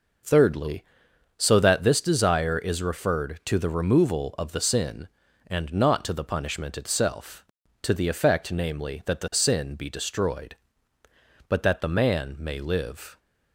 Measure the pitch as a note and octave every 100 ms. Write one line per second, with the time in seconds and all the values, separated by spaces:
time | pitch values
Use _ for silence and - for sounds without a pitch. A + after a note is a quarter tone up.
0 | _ _ - D3+ A#2 D2+ D#2 - _ _
1 | _ _ _ _ - G#2 F#2+ F#2 G2+ D3+
2 | - D3+ G2+ E2 E2 D#2+ F#2 E2+ F2+ -
3 | G2 E2 C#2+ D2+ - G2 E2+ E2 F2 C#3+
4 | D#3+ D#2+ C#2 - D#2+ E2+ - A#2+ D2 A1
5 | - _ _ _ _ F2+ D2+ F2+ C3 C3
6 | - E2 D2+ E2+ C#2+ - D2 - - -
7 | G#2 - - - _ _ _ _ - F#2
8 | F2 - D3 F2 - F2 E2+ D2 C#2+ C#2
9 | - E2+ - - - G2 C#2 C#2+ C#2+ -
10 | - - F#2 C2+ D2 - _ _ _ _
11 | _ _ _ _ _ F#2+ G2 F2+ E2 F2
12 | B2+ E2+ C2+ C#2+ D#2 C#2 C#2+ F2+ B1+ -
13 | - - _ _ _